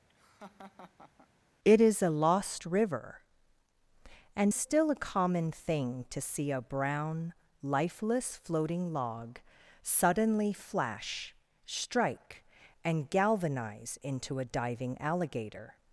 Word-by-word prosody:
It 215 +2 +10
is 220 -3 +7
a 180 - +4
lost 165 +6 +2
river; 200 +6 -1 1.2
and 205 0 +4
still 305 +4 +3
a 280 - -2
common 180 -4 +1
thing 130 -6 -3
to 140 - -6
see 145 +1 -3
a 130 -2 -2
brown, 150 +6 -3 0.3
lifeless, 175 - -1
floating 170 +1 -2
log 115 -3 -6 0.4
suddenly 210 +3 +4
flash, 195 - -4 0.3
strike, - - -2 0.4
and 160 -5 -1
galvanize 145 - 0
into 130 -1 -5
a - - -3
diving 120 +1 -4
alligator. 150 - -4
160 Hz, 100 wpm, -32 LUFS, 130-195 Hz, 1.2 s, It